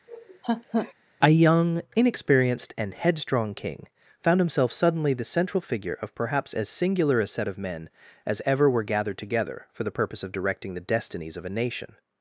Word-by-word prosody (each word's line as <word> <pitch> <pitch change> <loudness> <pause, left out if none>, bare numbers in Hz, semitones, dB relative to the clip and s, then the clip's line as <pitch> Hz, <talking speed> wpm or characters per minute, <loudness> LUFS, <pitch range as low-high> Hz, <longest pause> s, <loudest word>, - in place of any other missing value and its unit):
A 145 - +10
young, 165 +1 +6
inexperienced, 135 - +3
and 105 -4 -5
headstrong 135 -11 0
King - - -9 0.4
found 170 +2 +5
himself 140 -9 +2
suddenly 165 -5 +2
the 120 -2 -5
central 180 - 0
figure 120 -10 -5
of - - -9
perhaps - - -2
as 110 -2 -2
singular 170 - +2
a 105 - +1
set - - -2
of 100 0 -6
men 85 -4 -7 0.4
as 105 -1 -2
ever 135 +2 +4
were 120 -4 +3
gathered 105 -2 -2
together 110 +1 -3
for - - -6
the - - -4
purpose - - -3
of 95 - -8
directing 95 -1 -3
the 90 +1 -10
destinies 85 -8 -3
of 90 - -11
a - - -6
nation. 115 +4 -4
120 Hz, 170 wpm, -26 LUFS, 100-165 Hz, 0.4 s, A